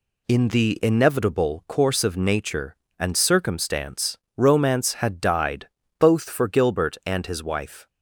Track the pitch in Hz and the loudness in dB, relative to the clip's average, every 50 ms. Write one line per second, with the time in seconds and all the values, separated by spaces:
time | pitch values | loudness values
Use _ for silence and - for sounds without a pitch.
0 | _ _ _ _ _ - 123 123 123 113 110 120 113 110 - - - 110 110 113 | _ _ _ _ _ 0 2 2 2 2 2 2 2 2 0 0 0 2 4 4
1 | 127 156 139 135 - 101 80 - 82 73 76 82 _ - - - 139 135 131 - | 4 4 2 2 -2 -2 0 0 -2 -2 -2 -8 _ -6 0 0 0 2 2 0
2 | - 107 85 92 92 95 104 107 - - - 76 69 67 _ _ _ _ _ _ | -2 -2 -2 0 0 0 0 0 -2 -4 -6 -6 -8 -8 _ _ _ _ _ _
3 | 92 92 85 - - - 175 180 - - 87 80 - - 78 73 71 69 65 - | -6 -2 0 -2 2 2 2 2 0 -2 -4 -4 -4 -4 -4 -6 -6 -8 -8 -8
4 | - - - _ _ _ _ - 120 139 147 151 143 135 131 127 123 - - - | -8 -8 -8 _ _ _ _ 2 4 4 4 4 2 0 0 0 -2 -4 -4 -2
5 | - 113 95 85 - 95 85 82 78 71 71 69 - _ _ _ _ _ _ _ | -4 -4 -4 -2 -2 0 0 0 -2 -4 -4 -8 -14 _ _ _ _ _ _ _
6 | 156 160 165 160 - - - - 127 101 - 135 127 123 98 90 82 76 - - | 4 4 4 4 -2 -10 -4 -4 -4 0 2 2 2 2 2 0 -2 -2 -4 -8
7 | _ 95 95 92 87 - 90 78 80 80 78 73 71 - - - - _ _ _ | _ -4 -4 -4 -4 -6 -8 -8 -6 -6 -6 -6 -6 -10 -16 -20 -20 _ _ _